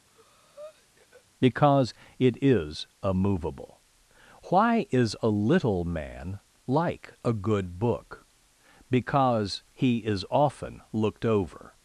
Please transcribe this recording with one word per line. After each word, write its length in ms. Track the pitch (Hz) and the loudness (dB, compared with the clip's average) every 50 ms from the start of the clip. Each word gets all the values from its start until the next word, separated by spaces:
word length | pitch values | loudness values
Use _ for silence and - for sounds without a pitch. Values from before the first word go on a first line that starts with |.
| _ _ _ 466 453 _ _ _ _ _ _ 571 605 622 _ _ _ _ _ _ _ _ _ - _ _ _ _ | _ _ _ _ _ _ _ _ _ _ _ -20 -20 -20 _ _ _ _ _ _ _ _ _ -20 _ _ _ _
Because 520 | 135 131 - - 147 143 139 139 131 107 - - - - - - | 2 2 2 4 2 4 4 2 0 -2 -6 -16 -20 -20 -4 0
it 240 | 127 127 120 - | 2 2 2 2
is 440 | 139 139 127 98 78 76 80 - - _ _ _ | 2 2 2 2 0 -4 -10 -12 -14 _ _ _
a 100 | - 98 | -4 -2
movable. 680 | 95 92 95 101 98 90 78 78 71 - - - - _ _ _ _ _ _ _ _ _ - - - - - - | 0 0 0 0 0 -2 -4 -6 -8 -8 -16 -20 -20 _ _ _ _ _ _ _ _ _ -20 -20 -20 -20 -6 0
Why 380 | 170 185 220 240 233 226 180 - | 2 2 4 4 2 0 0 0
is 260 | - 127 120 107 - - | 2 2 2 2 0 -2
a 60 | - 113 | 0 0
little 560 | 107 104 104 113 160 185 - 113 98 87 85 | 2 2 2 2 2 2 2 0 0 0 -2
man 560 | 85 85 80 73 65 60 64 71 90 95 98 _ _ _ _ _ | -2 -4 -4 -6 -8 -12 -12 -10 -12 -12 -12 _ _ _ _ _
like 460 | - 127 151 170 160 - - - - - _ - | -2 0 0 0 0 -4 -6 -14 -20 -20 _ -4
a 80 | - | -2
good 460 | 113 104 92 110 107 101 95 90 87 87 | -2 -2 0 0 0 0 0 -4 -4 -2
book? 480 | 110 120 101 - - _ - - _ _ _ _ _ _ _ _ _ _ - - - _ | 0 0 0 -2 -6 _ -20 -20 _ _ _ _ _ _ _ _ _ _ -20 -20 -6 _
Because 720 | - - 107 - - 143 131 127 120 110 104 95 - - _ _ _ | 0 0 0 0 0 2 2 2 2 0 -2 -4 -6 -10 _ _ _
he 240 | - 139 127 120 113 | 0 0 2 2 0
is 260 | 98 113 104 95 - - | 0 -2 -2 -2 -4 -2
often 500 | - 131 147 139 - - - - 117 110 - _ | 2 2 2 2 0 -6 -12 -12 -12 -16 -16 _
looked 320 | - 110 110 104 - _ - | -2 0 0 0 -2 _ 0
over. 500 | 117 110 104 92 76 - - - - _ _ | 2 2 2 0 -2 -8 -18 -20 -20 _ _